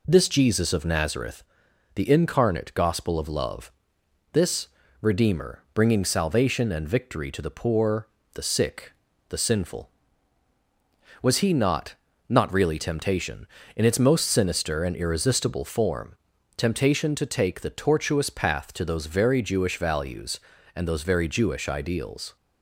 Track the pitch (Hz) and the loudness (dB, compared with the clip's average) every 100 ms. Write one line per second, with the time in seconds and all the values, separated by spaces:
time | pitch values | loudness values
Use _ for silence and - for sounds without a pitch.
0 | - 180 - 143 127 98 85 87 82 80 | 6 4 6 2 2 2 0 -2 0 0
1 | 76 - 57 - _ _ _ _ _ - | 0 -4 -10 -12 _ _ _ _ _ -6
2 | 98 151 165 - 117 85 - - 85 - | 2 4 4 2 2 0 -4 0 0 0
3 | - 82 78 76 60 50 - _ _ _ | -4 -4 -2 -4 -4 -8 -16 _ _ _
4 | _ _ _ 147 175 - - _ _ _ | _ _ _ 0 0 -2 -8 _ _ _
5 | 107 98 113 82 - - _ - 113 110 | 0 4 2 2 -6 -14 _ 2 4 4
6 | 90 101 82 110 131 - 113 80 78 123 | 2 0 0 2 2 0 -2 -2 -2 -2
7 | - - 69 - 73 - 120 110 110 110 | -2 -8 -8 -8 -10 -4 0 2 2 -2
8 | - _ _ - - - 76 - - _ | -6 _ _ -10 -4 -2 -2 -4 -20 _
9 | _ _ _ - - 107 87 - - _ | _ _ _ -6 -2 -2 -2 -10 -14 _
10 | _ _ _ _ _ _ _ _ _ _ | _ _ _ _ _ _ _ _ _ _
11 | _ - 127 - 196 160 98 78 - - | _ -2 0 2 2 2 2 0 -4 -20
12 | _ _ _ 123 107 95 87 78 - 80 | _ _ _ 4 4 2 2 2 -4 -4
13 | - 92 - 52 - - - - 113 113 | -2 -2 -4 -12 -18 -20 -14 2 2 4
14 | 127 160 - - 92 80 - 78 90 90 | 4 4 2 2 2 0 -4 -2 -2 -2
15 | 85 82 131 123 - - - - 104 65 | -2 0 0 0 -2 -4 -6 -2 -2 -2
16 | 55 - _ _ _ - 117 110 139 147 | -10 -18 _ _ _ -4 -2 2 2 2
17 | 160 147 147 - 92 - 78 - - 151 | 0 -2 -4 0 0 0 -10 -4 0 0
18 | - 143 139 - 92 73 - - 85 82 | 0 -2 -2 -2 -2 -2 -6 -6 -4 -4
19 | 76 87 117 135 98 95 92 - 85 76 | -2 0 2 2 0 -2 -2 -2 -2 -2
20 | 69 55 57 - - - _ - 85 80 | -4 -10 -10 -12 -12 -20 _ -6 -2 -2
21 | 82 87 82 - 104 65 - 73 71 87 | 0 0 0 0 -2 -2 -6 -6 -4 -6
22 | 53 50 - _ _ _ | -6 -12 -16 _ _ _